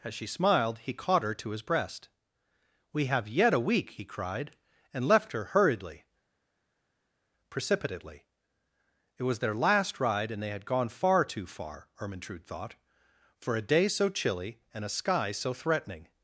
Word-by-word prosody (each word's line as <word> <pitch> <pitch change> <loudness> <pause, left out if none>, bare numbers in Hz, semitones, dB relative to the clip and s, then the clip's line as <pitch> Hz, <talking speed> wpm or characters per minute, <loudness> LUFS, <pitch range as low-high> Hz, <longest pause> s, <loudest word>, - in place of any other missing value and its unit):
As 115 - -8
she 110 0 -7
smiled, 115 - +3
he 120 +3 -6
caught 185 +7 +2
her 105 - -1
to 110 +1 -8
his 110 0 -6
breast. - - -2 0.8
"We 150 -1 0
have 130 -5 0
yet 205 - +5
a - - +5
week," 115 - +1
he - - -12
cried, - - -7 0.4
and - - -2
left - - +6
her - - -6
hurriedly, - - +2 1.4
precipitately. - - -3 0.9
It - - -8
was 125 -3 0
their 105 - -1
last 200 - +3
ride 110 -2 +1
and 105 -2 -6
they 105 - -4
had 100 -1 -8
gone 130 -2 0
far 185 +10 +4
too 105 -5 -8
far, 75 -3 -12
Ermentrude 95 -3 -9
thought, - - -10 0.6
for 120 - -2
a 110 -2 -4
day 165 +6 +6
so 200 -1 +3
chilly 110 - -3
and 110 - -8
a 105 0 -4
sky 175 - 0
so 105 +5 -3
threatening. 125 - -3
115 Hz, 165 wpm, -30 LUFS, 105-155 Hz, 1.4 s, left